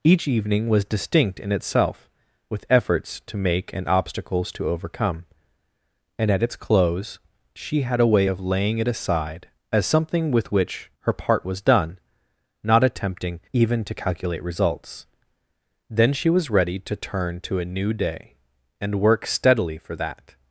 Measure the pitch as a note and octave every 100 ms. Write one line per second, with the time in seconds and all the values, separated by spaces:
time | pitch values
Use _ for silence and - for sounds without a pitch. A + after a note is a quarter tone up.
0 | D#3 F3+ - A#2 G#2 G#2 A2+ G#2+ F#2+ G#2
1 | - E3 G#2+ - G2 G2+ - B2+ E2+ -
2 | _ _ _ _ _ G#2+ - B2+ - E2
3 | - - - G2+ F#2+ F2 - F#2+ F2 F#2
4 | - - - F#2 F2+ - D#2+ E2+ F2+ -
5 | G#2 E2 E2+ _ _ _ _ _ _ _
6 | _ - A2 F#2+ - - - G#2 F2 F2
7 | G#2+ - _ _ _ - - D3 B2 B2
8 | A#2+ G#2 F#2+ F#2 F#2 F#2+ G2+ A2+ A2+ A2+
9 | - E2 D#2 D#2+ - _ _ A2 - D#3
10 | D#3+ E3+ D#3+ A#2+ - G2+ F2+ - - _
11 | - - - A2+ F#2 F#2 - A#2 E2 F2+
12 | _ _ _ _ _ _ G#2+ A2+ B2+ -
13 | G2 F2+ F2+ F2 _ A#2+ A2+ A#2 G#2 -
14 | F#2 F2+ F2+ D#2+ E2+ E2+ F#2 D2+ - -
15 | - _ _ _ _ _ _ _ _ A2
16 | A#2+ C#3 E3 F3 D3 G2+ F2+ F#2+ - G#2
17 | - G2 F2 F2 - F#2+ F2 F#2 G2+ G#2+
18 | F2+ D#2+ - _ _ _ _ _ G2+ G2+
19 | G#2+ A2 - - B2+ B2 E2+ F#2+ - E2
20 | D#2+ - _ _ _